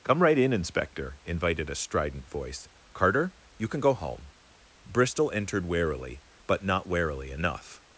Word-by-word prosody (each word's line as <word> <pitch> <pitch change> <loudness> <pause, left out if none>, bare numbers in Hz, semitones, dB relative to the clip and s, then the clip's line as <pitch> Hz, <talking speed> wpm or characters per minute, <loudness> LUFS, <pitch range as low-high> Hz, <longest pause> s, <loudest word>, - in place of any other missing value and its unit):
"Come 180 - +5
right 155 -3 +8
in, 130 0 +5
Inspector," 80 - -2
invited 85 -1 -1
a - - -5
strident 70 -3 -2
voice. - - -8 0.2
"Carter, 185 +3 +3 0.2
you 110 - -2
can - - -4
go 140 -1 +6
home." 70 - -9 0.5
Bristol 125 +5 +3
entered 100 -3 -2
warily, 75 -8 -2 0.3
but - - +1
not 95 0 +1
warily 75 -7 -2
enough. - - -4
85 Hz, 150 wpm, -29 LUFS, 75-115 Hz, 0.5 s, right